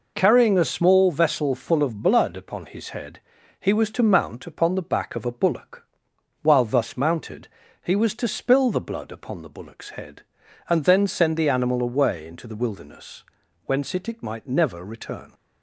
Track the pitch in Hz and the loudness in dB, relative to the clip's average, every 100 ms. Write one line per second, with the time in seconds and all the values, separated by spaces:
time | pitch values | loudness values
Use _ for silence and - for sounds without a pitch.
0 | _ - 196 247 226 185 160 - 175 190 | _ 2 4 6 4 4 0 2 4 6
1 | 190 143 165 - 147 127 - 160 139 104 | 4 2 0 0 -2 -4 0 0 0 0
2 | 151 233 117 90 - 98 85 98 - 98 | 2 2 0 -6 -10 -10 -10 -14 -10 -10
3 | 73 - _ _ _ _ - 214 214 233 | -12 -16 _ _ _ _ 0 2 0 2
4 | 226 185 82 117 - - 170 185 170 104 | 4 4 2 -10 -14 -2 0 0 -2 -4
5 | 92 113 117 - 185 - - - _ _ | -2 -6 -6 0 0 0 -10 -20 _ _
6 | _ _ _ _ 156 143 113 120 - - | _ _ _ _ 4 4 4 0 0 -2
7 | 147 165 - - - _ _ _ - 202 | 0 -2 -6 -14 -16 _ _ _ -2 0
8 | 220 - 247 - - 262 254 147 87 85 | 0 0 -4 -4 2 4 4 0 -4 -8
9 | 69 73 - 92 78 85 80 - - - | -8 -14 -10 -10 -10 -12 -14 -16 -14 -12
10 | 76 71 _ _ _ - - 165 147 190 | -14 -18 _ _ _ -20 -2 2 4 4
11 | 196 - 160 160 156 127 123 123 123 127 | 2 2 0 2 2 2 0 0 -2 0
12 | 131 87 78 85 110 107 117 95 73 - | 0 0 -10 -14 -12 -4 -4 -4 -14 -18
13 | - - _ _ _ _ - 135 143 180 | -20 -20 _ _ _ _ -4 -4 -2 -6
14 | 180 233 113 113 127 139 151 87 95 113 | -6 -8 -8 -8 -4 0 0 -2 -12 -12
15 | - 104 69 _ _ _ | -10 -10 -12 _ _ _